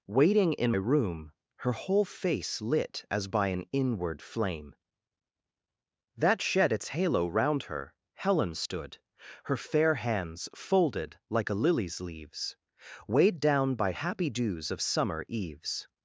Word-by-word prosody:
Waiting 165 - +5
in 120 -4 +1
room, 95 - 0 0.2
Her 125 - -1
whole 195 - +2
face 170 - -2
lit - - -1
as 100 -1 -1
by 100 0 +1
an 90 -1 -3
inward 115 -12 -1
flame 85 -10 -4 1.4
That - - +4
shed - - +4
its - - -2
halo 160 - +1
'round 145 - +1
her, - - -8 0.2
Helen 160 - +1
stood; - - -5 0.5
Her - - 0
fair 155 0 +3
hands 95 - -3
folded 185 -7 +1
like 110 -1 0
a 105 - -1
lily's 105 - +1
leaves 80 -4 -7 0.5
Weighed 155 - +4
down 140 -3 +3
by 100 -5 0
happy 170 - -2
dews 105 - -2
of - - -4
summer - - 0
eves. 85 -10 -5
115 Hz, 135 wpm, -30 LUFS, 90-150 Hz, 1.4 s, Waiting